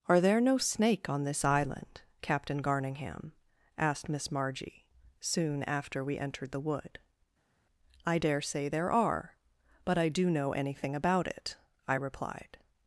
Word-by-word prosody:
"Are 175 +1 +8
there 200 +5 +6
no 260 +2 +6
snake 220 -5 +3
on 145 0 -1
this 145 +1 0
island, 140 -1 +1 0.2
Captain 145 0 -1
Garningham?" 140 +2 -3 0.4
asked 150 0 0
Miss 145 -1 -3
Margie, 135 -2 -5 0.3
soon 150 -5 0
after 140 -1 -3
we 140 +1 -3
entered 135 -1 -6
the 140 - -4
wood. 150 0 -5 1.1
"I 170 0 +3
dare 155 -4 +2
say 145 0 -2
there 160 +5 0
are; 230 0 +2 0.5
but 180 -1 +2
I 165 -1 +4
do 180 +3 +2
know 140 -4 +1
anything 140 0 -3
about 175 +3 +2
it," - - -7 0.3
I 135 - +3
replied. 135 -1 -6
145 Hz, 150 wpm, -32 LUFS, 140-170 Hz, 1.1 s, Are